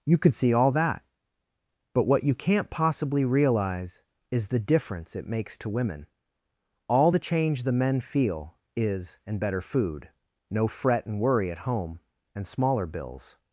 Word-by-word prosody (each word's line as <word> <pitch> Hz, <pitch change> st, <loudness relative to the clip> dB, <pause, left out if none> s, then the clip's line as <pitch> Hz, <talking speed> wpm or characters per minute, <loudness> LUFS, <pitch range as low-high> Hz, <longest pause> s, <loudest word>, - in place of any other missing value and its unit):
You 165 Hz, +3 st, +6 dB
could 150 Hz, -, +5 dB
see 120 Hz, +1 st, +3 dB
all 125 Hz, +3 st, +5 dB
that. 160 Hz, +4 st, 0 dB, 0.9 s
But -, -, +2 dB
what 135 Hz, 0 st, +4 dB
you 140 Hz, -1 st, +3 dB
can't 190 Hz, +11 st, +1 dB
possibly 150 Hz, -4 st, +1 dB
realize 105 Hz, -10 st, +1 dB, 0.3 s
is 120 Hz, -5 st, 0 dB
the 125 Hz, +4 st, 0 dB
difference 100 Hz, -, -1 dB
it -, -, -8 dB
makes 110 Hz, -2 st, -5 dB
to 110 Hz, -, -7 dB
women. 105 Hz, -10 st, -3 dB, 0.8 s
All 135 Hz, +8 st, +6 dB
the 180 Hz, +1 st, +3 dB
change 160 Hz, -7 st, 0 dB
the 130 Hz, -, 0 dB
men 130 Hz, +1 st, +2 dB
feel 100 Hz, -, -2 dB, 0.2 s
is 100 Hz, -6 st, -3 dB
and 105 Hz, 0 st, -5 dB
better 95 Hz, -3 st, -2 dB
food, 90 Hz, -, -3 dB, 0.4 s
no 110 Hz, +2 st, +1 dB
fret 120 Hz, 0 st, 0 dB
and 105 Hz, -2 st, -5 dB
worry 115 Hz, -6 st, +2 dB
at 85 Hz, -, -10 dB
home, 90 Hz, -7 st, -4 dB, 0.4 s
and 100 Hz, -2 st, -7 dB
smaller 130 Hz, -2 st, +1 dB
bills." 65 Hz, -5 st, -11 dB
120 Hz, 165 wpm, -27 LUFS, 95-135 Hz, 0.9 s, You